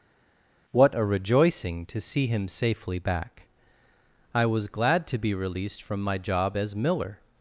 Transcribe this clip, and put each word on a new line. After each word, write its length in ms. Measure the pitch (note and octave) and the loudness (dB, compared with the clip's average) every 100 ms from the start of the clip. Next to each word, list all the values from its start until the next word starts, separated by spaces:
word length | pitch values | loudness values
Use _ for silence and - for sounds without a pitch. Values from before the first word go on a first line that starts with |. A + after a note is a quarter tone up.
| _ _ _ _ _ _ _ | _ _ _ _ _ _ _
What 220 | B2 C#3 | 4 6
a 100 | A#2+ | 4
rejoicing 800 | G#2 G2+ F#2+ B2+ E3+ - F#2 E2+ E2+ | 0 0 4 4 4 2 -6 -6 -6
to 140 | A2 | -8
see 260 | - D3 C3 | -4 -2 0
him 240 | A2+ F#2+ | 0 -2
safely 480 | - A#2+ G#2+ - F2+ | -2 -2 -2 -4 -4
back! 500 | F#2+ F2 D#2+ - - _ _ _ _ _ _ _ _ | -2 -4 -4 -16 -20 _ _ _ _ _ _ _ _
I 100 | A#2 | 0
was 240 | A#2 A2 G#2 | 2 0 -2
glad 380 | G#2 A#2+ E3+ E3 | -2 2 2 0
to 100 | A#2 | -2
be 160 | G#2+ | -2
released 480 | F#2+ F#2+ F2+ G2+ - | -2 -2 -4 -6 -8
from 200 | - G2+ | -8 -4
my 160 | G2+ F#2+ | -2 -4
job 400 | F#2 F2+ F#2+ G2+ | -2 0 0 -2
as 180 | G#2 | -4
miller. 460 | G2+ C3+ F3 F#2+ G#2 _ _ | -2 -2 -2 -4 -8 _ _